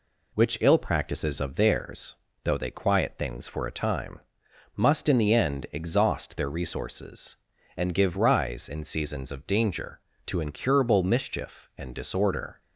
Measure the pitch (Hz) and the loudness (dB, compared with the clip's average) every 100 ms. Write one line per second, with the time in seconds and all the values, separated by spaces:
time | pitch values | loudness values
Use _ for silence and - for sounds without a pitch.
0 | _ _ _ - 117 - 113 156 - 80 | _ _ _ 0 2 4 4 4 2 -2
1 | - 76 78 71 69 69 107 76 - - | 0 -2 0 0 -2 2 2 2 -2 -6
2 | - - _ _ - 71 64 - 101 98 | -6 -6 _ _ -2 -2 -2 -4 0 2
3 | 73 - 69 60 - - 62 - 110 82 | 0 -4 -6 -4 -6 -4 -6 -4 -2 -2
4 | 50 50 _ _ _ - _ - 123 156 | -6 -14 _ _ _ -20 _ 2 2 4
5 | - 127 104 113 82 71 58 78 80 92 | 4 4 6 4 2 -2 -6 -6 -2 2
6 | 107 73 - - 71 80 85 - 62 - | 2 0 -4 -2 -4 -2 -2 -2 -4 -6
7 | - - - - _ _ _ - 90 87 | -8 -10 -10 -10 _ _ _ -4 -2 2
8 | 98 92 117 120 62 60 - 78 76 80 | 2 4 2 2 0 -4 -6 -2 0 0
9 | 76 71 67 69 - 101 110 - - - | 0 -2 -4 -8 -2 2 2 -2 -8 -12
10 | _ _ - 87 76 - - 139 120 104 | _ _ -4 -2 -4 -4 0 2 4 4
11 | 90 123 - - 62 - - - 65 65 | 4 0 -2 -6 -8 -14 -20 -14 -10 -6
12 | 62 92 101 73 - - _ | -4 0 0 0 -6 -14 _